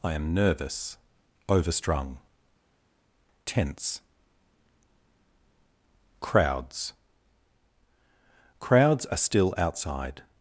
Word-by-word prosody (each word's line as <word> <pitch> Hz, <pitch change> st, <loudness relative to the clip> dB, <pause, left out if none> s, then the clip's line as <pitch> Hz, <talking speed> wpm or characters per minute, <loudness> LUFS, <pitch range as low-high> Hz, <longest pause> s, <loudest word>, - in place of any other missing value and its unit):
I 85 Hz, -, -2 dB
am 75 Hz, +1 st, -4 dB
nervous, 95 Hz, -2 st, 0 dB, 0.5 s
overstrung, 80 Hz, -8 st, 0 dB, 1.3 s
tense. 70 Hz, -, -3 dB, 2.2 s
Crowds 65 Hz, -2 st, 0 dB, 1.7 s
Crowds 135 Hz, +2 st, +5 dB
are -, -, -4 dB
still 95 Hz, -4 st, +3 dB
outside. 80 Hz, -6 st, -4 dB
85 Hz, 60 wpm, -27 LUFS, 70-95 Hz, 2.2 s, Crowds